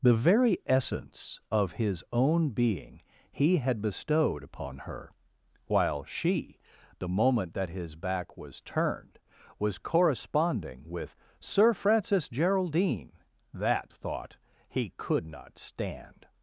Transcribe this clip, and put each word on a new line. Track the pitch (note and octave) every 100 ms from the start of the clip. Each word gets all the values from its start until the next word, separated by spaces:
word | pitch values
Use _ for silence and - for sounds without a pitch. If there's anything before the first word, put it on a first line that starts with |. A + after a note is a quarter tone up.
The | B2
very | A2+ C3 A3 B3+ -
essence | - C3 - D2+ - - - - _
of | A2 F#2+
his | - G#2+ F2+ -
own | A#2+ C3+ E3+ D#3
being | A2+ A#2+ E2+ A#1 - _ _ _
he | - D3 F3+
had | B2 A2+
bestowed | G#2 - - D#3 B2+ D2+
upon | C#2+ - C2+ C2+
her, | - A#1+ - _ _ _ _ _ _
while | G#2 F2 D2
she, | C#2+ - E3 F#3+ - - _ - - -
the | F2+
moment | F#2 B2+ B2 F2+
that | G2 F2+
his | F2+ E2
back | D#2 F#2 F#2 F2
was | - D2 -
turned, | - D#3 E3 - - - _ - - -
was | G#2+ G2
corresponding | - E3 F3 B2+ - D3 F3 B2+ D#2 C2 D2+
with | E2+ D2+ _ _ _
Sir | - - A#3
Francis | G#3+ G3+ A3 - G3 -
Geraldine! | A#2 F3 G3 F3+ D3+ G3 G2+ C2 - _ _ _
That | F#2 G#2+ A2 -
thought | - - C#2 A1+ - _ _ _
he | C3+ G#2+ -
could | - D#3+ D#2+
not | C#2 C2 -
stand. | - - G2+ E2+ - - - _